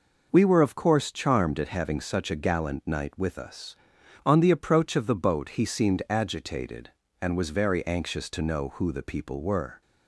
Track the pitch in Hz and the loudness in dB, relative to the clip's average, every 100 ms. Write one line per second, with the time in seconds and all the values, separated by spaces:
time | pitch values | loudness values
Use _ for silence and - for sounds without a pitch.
0 | _ _ _ 170 196 175 143 - 175 151 | _ _ _ 6 8 6 4 2 2 2
1 | - - 143 123 85 73 73 90 80 73 | 0 -4 2 4 2 0 -4 -4 -2 -4
2 | - 101 - 80 90 85 78 69 - 78 | -4 -6 -4 -2 0 0 -2 -4 -4 -4
3 | 71 - 92 73 - - - - _ _ | -4 -4 -6 -6 -16 -14 -18 -18 _ _
4 | _ - - 156 175 160 - 160 160 160 | _ -6 4 6 6 2 2 2 2 -2
5 | 110 104 98 78 69 - 110 - 107 90 | -2 0 0 0 -4 -4 -4 0 2 2
6 | - 110 101 85 - 71 62 58 60 _ | 0 -2 -2 -6 -8 -8 -8 -12 -16 _
7 | _ _ 90 87 80 85 104 90 - 87 | _ _ -2 -2 -2 0 0 0 -2 -4
8 | 80 78 - - 80 78 69 - 87 67 | -4 -6 -8 -4 -2 -2 -4 -4 -4 -4
9 | - 76 - 67 85 98 64 - _ _ | -8 -10 -8 -8 -4 -4 -6 -14 _ _